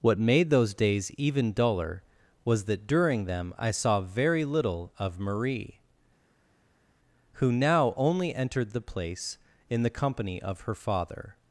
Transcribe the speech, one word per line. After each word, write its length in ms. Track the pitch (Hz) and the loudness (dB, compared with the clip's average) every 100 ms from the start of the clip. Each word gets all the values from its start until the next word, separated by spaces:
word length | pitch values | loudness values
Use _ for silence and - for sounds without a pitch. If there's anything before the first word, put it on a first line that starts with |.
What 160 | 117 101 | 4 4
made 320 | 113 139 170 | 4 4 6
those 240 | 139 113 | 4 4
days 380 | 101 107 101 92 | 2 2 2 -2
even 420 | - 143 139 113 | -2 0 0 0
duller 500 | 98 120 95 82 90 _ _ _ _ | 2 2 2 -4 -8 _ _ _ _
was 220 | - 113 | 0 0
that 220 | 101 101 107 | 2 -4 0
during 380 | 160 175 120 | 2 2 0
them 280 | 92 90 90 - | -2 -4 -4 -4
I 120 | 113 | -4
saw 320 | 107 120 101 | 0 2 2
very 440 | 92 104 147 165 | 0 -2 0 0
little 460 | 147 156 113 85 87 - | 0 0 0 -4 -8 -6
of 220 | 98 87 | -6 -4
Marie, 600 | 98 104 123 127 - - _ _ _ _ _ _ _ _ _ _ _ _ _ _ _ | -4 -2 -2 -4 -10 -16 _ _ _ _ _ _ _ _ _ _ _ _ _ _ _
who 160 | - 131 | -2 0
now 420 | 120 143 165 127 - | 2 4 4 2 2
only 360 | 143 180 180 | 0 2 -2
entered 400 | 123 127 135 110 | -4 -4 -2 -4
the 80 | 117 | -6
place 560 | - - 85 90 - - _ _ _ | -6 -6 -6 -6 -10 -14 _ _ _
in 140 | 117 | 0
the 80 | 117 | 0
company 500 | - 139 131 101 90 | 0 -4 -2 -6 -6
of 200 | 98 95 | -6 -8
her 140 | - | -8
father. 600 | 107 - 95 85 - 104 - _ | -6 -2 -2 -2 -10 -16 -20 _